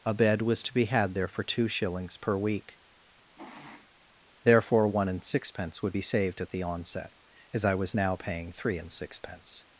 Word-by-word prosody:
A 110 -1 -1
bed 110 0 +4
was 115 0 +2
to - - -3
be 120 -2 +3
had 105 -3 +1
there 95 -1 -2
for - - -6
two 120 -2 +1
shillings 90 -4 -3
per 105 - -1
week, 105 0 -4 1.6
therefore 115 -2 +6
one 100 -2 0
and 90 -1 -6
sixpence - - -1
would - - -2
be 100 - -4
saved 95 -2 +3
at 90 -1 -7
the 95 - -5
onset, 85 0 -4 0.4
as 110 -2 +2
I 100 - +4
was 95 +1 +1
now 95 -3 +1
paying 85 -1 -8
three 100 +2 -3
and 80 0 -8
sixpence. - - -3
100 Hz, 185 wpm, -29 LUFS, 90-110 Hz, 1.6 s, therefore